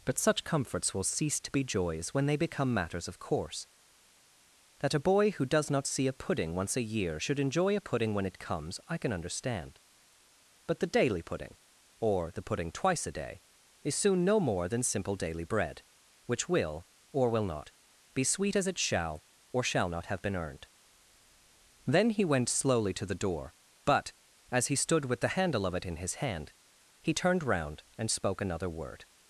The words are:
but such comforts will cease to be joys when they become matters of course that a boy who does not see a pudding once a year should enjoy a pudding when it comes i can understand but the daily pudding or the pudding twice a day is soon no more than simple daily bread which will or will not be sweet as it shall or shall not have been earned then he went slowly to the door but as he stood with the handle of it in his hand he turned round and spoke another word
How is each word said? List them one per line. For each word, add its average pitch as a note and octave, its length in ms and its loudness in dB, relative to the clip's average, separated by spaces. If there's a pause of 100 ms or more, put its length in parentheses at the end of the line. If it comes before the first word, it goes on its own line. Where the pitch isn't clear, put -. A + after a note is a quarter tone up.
but - 140 0
such - 260 2
comforts - 500 -2
will F#2+ 100 0
cease - 360 0
to - 120 -10
be C#3 120 2
joys E2+ 460 -2
when C#3 160 2
they D3 120 2
become C#3+ 360 0
matters F2 340 -2
of F2+ 120 -12
course - 480 -4 (1120)
that C#3+ 140 0
a D3+ 60 2
boy G3+ 320 4
who C#3+ 140 -2
does D3+ 240 2
not C#3 180 0
see C3 200 0
a C3 60 0
pudding E2+ 400 -2
once F#2+ 220 -2
a C3 60 0
year G#2 360 -2
should C#3 220 -2
enjoy E3 360 2
a G3 60 -2
pudding A2+ 320 0
when G2 120 0
it F#2 120 -6
comes D#2+ 500 -6
i E3 100 -6
can C3 160 -2
understand E2+ 680 -6 (840)
but - 140 -2
the F#3+ 60 0
daily A#2+ 360 2
pudding - 340 -10 (460)
or F#2 280 2
the G2 120 -10
pudding F2+ 300 -4
twice - 340 0
a E2+ 60 -6
day C2 280 -10 (440)
is D3 120 -2
soon F#3 300 2
no G#3 120 4
more G2 300 2
than A#2 140 0
simple G2+ 340 -2
daily E2+ 300 -4
bread E2+ 360 -2 (440)
which - 240 -2
will F2 360 0 (280)
or B2+ 160 4
will A2 160 2
not D#2 260 -6 (420)
be C3 100 2
sweet G3 320 0
as F#3+ 100 2
it F#3 140 -4
shall E2 420 0 (300)
or B2+ 100 2
shall A2+ 260 2
not E2+ 180 -4
have G2 160 -4
been G2+ 120 0
earned D#2 320 -6 (1200)
then F#3+ 240 6
he G#3 140 2
went C3+ 240 4
slowly A#2 460 2
to - 120 -4
the F2+ 140 -4
door D#2+ 340 -2 (300)
but C3 280 2 (380)
as B2 160 2
he C#3 100 0
stood D#3+ 280 2
with B2 160 -2
the A#2+ 160 0
handle D#3 300 2
of F2+ 100 0
it F2+ 100 -4
in E2+ 120 -4
his F2 160 -4
hand F2 380 -4 (480)
he D#3+ 140 0
turned F3+ 300 2
round E2 400 0 (120)
and A2 140 -2
spoke - 300 0
another F#2 280 -2
word D#2 360 -8 (260)